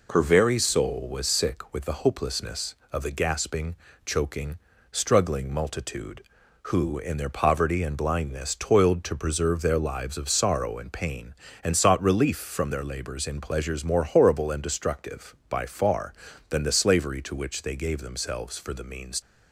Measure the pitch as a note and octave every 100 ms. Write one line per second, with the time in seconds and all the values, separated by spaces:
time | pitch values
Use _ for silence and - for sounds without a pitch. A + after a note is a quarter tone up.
0 | - F2 D2+ F2 A#2 A#2+ - E2 C2+ C2
1 | B1+ C2 C2+ - D#2 C#2 - D2 - D#2
2 | C3+ - C2+ - A1 - - - _ C#2
3 | C#2+ C#2 E2 D#2 - D#2+ D#2+ E2+ - -
4 | - D#2+ D2 C#2+ D2 D#2 _ _ _ -
5 | - G#2+ E2+ C#2+ C2+ D2 D#2 - C#2 C2+
6 | G#1 - - _ _ _ - F#2 E2 D2
7 | D#2+ D2 C#2+ - D#2 D#2 D#2+ F2 D#2+ C#2+
8 | D2+ E2+ D2+ C2+ C2 - - G#2+ F#2 F2
9 | - C#2+ E2 D#2 E2 E2+ D#2+ D#2+ D2+ C2
10 | B1+ C#2+ C#2+ - G#2+ C#2+ A#1+ A#1 B1+ -
11 | E2 B1+ A#1 - - - E2+ E2 G2+ F2+
12 | F#2+ G2 C#3+ - - - D2 C#2 C#2+ C2+
13 | B1+ C2+ - C#2+ - D#2 D#2 D#2+ E2 F2
14 | D#2 E3+ A2 D2+ D2+ D2+ C#2 - - C#2+
15 | - - - - _ C2 A#1+ - G2+ A#1+
16 | - - - - _ D#2 D2 - G#2 F2+
17 | D#2 C2+ C2 C#2 C#2 - - C2+ D#2+ D2+
18 | B1 B1+ - A#1+ A#1 - - C2 B1 C2
19 | B1+ B1+ _ _ _